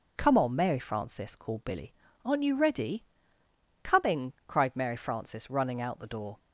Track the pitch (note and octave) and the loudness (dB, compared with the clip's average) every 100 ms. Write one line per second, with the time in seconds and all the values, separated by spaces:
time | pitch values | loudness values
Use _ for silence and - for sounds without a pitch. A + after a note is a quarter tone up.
0 | _ - D4 B3 B2 B2+ F#3 C3 - G#2+ | _ 2 4 6 4 2 2 0 -2 -4
1 | - - G2+ - - A2+ - F2+ - _ | -2 -4 -6 -8 -6 -6 -6 -8 -10 _
2 | _ _ A3+ C#4+ C#4+ C4+ D#4 D4 A2 G#3+ | _ _ -2 0 0 2 2 2 -4 -4
3 | _ _ _ _ _ _ _ _ - F#4 | _ _ _ _ _ _ _ _ 2 4
4 | C#4+ D#3 B2+ - - D3+ C3+ C3 B2+ A#2 | 4 0 -2 -10 -2 2 2 0 -4 -4
5 | - A2+ - A2 - C3+ B2+ B2 B2 - | -6 -6 -6 -8 -4 -2 -2 -2 -4 -6
6 | C3 A2+ G#2 G#2+ _ | -8 -8 -8 -12 _